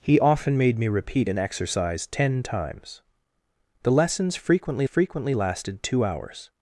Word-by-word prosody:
He 150 +1 +6
often 145 -1 +3
made 125 -3 +3
me 115 - 0
repeat 105 +3 -1
an 95 - -2
exercise 85 -3 -3
ten 135 -2 0
times. 125 - -8 0.8
The 120 - +2
lessons 170 +6 +2
frequently 155 -6 +1
frequently 140 -2 0
lasted 95 -1 -4
two 125 -3 +1
hours. 95 - -8
130 Hz, 145 wpm, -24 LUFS, 100-145 Hz, 0.8 s, He